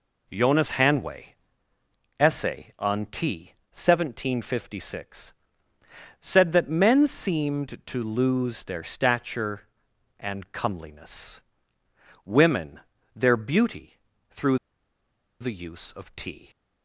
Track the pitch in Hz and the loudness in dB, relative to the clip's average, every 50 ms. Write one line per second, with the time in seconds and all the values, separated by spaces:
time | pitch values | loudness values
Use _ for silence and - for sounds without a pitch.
0 | _ _ _ _ _ _ 90 95 120 131 143 156 147 - - - 131 139 147 127 | _ _ _ _ _ _ -2 2 2 4 4 4 2 0 2 4 4 4 4 2
1 | 85 78 69 - - - _ _ _ _ _ _ _ _ _ _ _ _ _ _ | -2 -6 -10 -10 -18 -20 _ _ _ _ _ _ _ _ _ _ _ _ _ _
2 | _ _ _ - 143 160 151 - - 87 69 67 - - _ _ 104 101 101 104 | _ _ _ 4 4 4 4 2 -2 -2 -4 -4 -14 -20 _ _ -2 0 0 0
3 | 107 101 - - 165 151 98 80 85 - _ _ _ _ _ - - - 175 165 | -4 -6 -6 -4 -4 -4 -4 -6 -10 -20 _ _ _ _ _ 0 4 4 4 4
4 | 170 143 113 - - 135 127 120 110 - 127 117 - - 107 98 - - - 85 | 2 -6 -6 -6 -4 -2 -2 -2 -2 -2 -4 -4 -4 -6 -10 -10 -8 -8 -10 -10
5 | 73 _ - - - - _ _ _ _ _ _ _ _ _ _ _ _ - - | -12 _ -18 -18 -18 -18 _ _ _ _ _ _ _ _ _ _ _ _ -20 -20
6 | - - - _ - - - 190 185 165 156 180 - - 160 165 190 214 262 277 | -20 -20 -20 _ -8 4 4 4 4 6 4 2 2 2 0 4 4 6 6 6
7 | 294 277 - - - 196 170 156 151 147 143 143 143 - 123 - _ - - 123 | 4 2 0 -4 -4 -2 -2 0 0 -2 -2 -4 -4 -6 -10 -14 _ -6 -4 -4
8 | 110 110 110 120 131 131 131 127 123 123 113 - - - 92 85 85 - - - | -4 -2 0 2 2 2 2 0 -2 -4 -6 -8 -8 -8 -8 -6 -6 -8 -4 0
9 | 135 127 120 120 - - - 120 110 104 104 101 _ _ _ _ _ _ _ _ | 2 2 2 0 -4 -8 -6 -6 -4 -4 -6 -8 _ _ _ _ _ _ _ _
10 | _ _ _ _ - 101 98 98 95 _ - - - 113 95 85 80 78 76 76 | _ _ _ _ -8 -6 -6 -6 -10 _ -10 -4 -4 -4 -4 -6 -10 -14 -16 -18
11 | 80 - - - - - - - _ _ _ _ _ _ _ _ _ _ _ _ | -18 -16 -14 -14 -14 -16 -18 -20 _ _ _ _ _ _ _ _ _ _ _ _
12 | _ _ - _ _ 92 104 135 160 170 143 95 80 71 73 - _ _ _ _ | _ _ -20 _ _ 0 4 4 4 6 4 0 -4 -8 -14 -20 _ _ _ _
13 | _ _ _ 113 123 127 120 110 110 110 147 208 240 220 - 78 - _ _ _ | _ _ _ 0 4 4 4 2 0 0 2 2 2 2 -2 -10 -16 _ _ _
14 | _ _ _ _ _ _ _ - - 139 131 127 _ _ _ _ _ _ _ _ | _ _ _ _ _ _ _ -2 0 2 2 0 _ _ _ _ _ _ _ _
15 | _ _ _ _ _ _ _ _ 120 127 107 87 87 82 82 - - - - 95 | _ _ _ _ _ _ _ _ -8 -8 -8 -8 -10 -12 -12 -12 -14 -14 -14 -16
16 | 95 - _ - - 95 80 - - _ _ _ _ _ _ _ | -18 -14 _ -12 -12 -12 -12 -14 -20 _ _ _ _ _ _ _